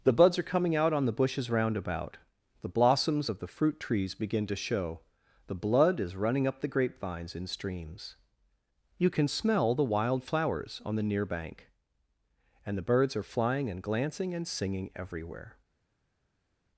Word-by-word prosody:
The 130 - +6
buds 175 +6 +8
are - - +1
coming 175 -2 +1
out 155 +1 +4
on 145 -3 +2
the 120 - +2
bushes 130 +1 0
round 110 -1 +2
about; 100 - -5 0.4
the 90 - -8
blossoms 135 +4 +4
of 110 -5 -4
the 90 - -7
fruit 155 - 0
trees 95 -5 -1
begin 105 0 -2
to 100 - -3
show; 95 -6 -3 0.5
the 100 - -6
blood 135 - +4
is 90 -1 -4
running 120 +7 +1
up 135 0 -3
the 145 -1 -4
grapevines 90 -11 -3
in 90 +2 -7
streams; 90 -4 -7 0.8
you 180 0 +3
can 150 -2 +2
smell 195 - +2
the 140 -4 +1
Wild 120 +5 +1
flowers 155 +4 -2
on 105 - -3
the 110 - -1
near 105 -1 0
bank; 85 -5 -8 0.9
and 100 -1 -4
the 95 - -8
birds 130 0 +4
are 105 - -6
flying 125 +3 +1
and 90 -1 -8
glancing 145 - -2
and 170 -1 -5
singing 95 -5 -3
everywhere. 85 -3 -11
115 Hz, 170 wpm, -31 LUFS, 95-145 Hz, 0.9 s, buds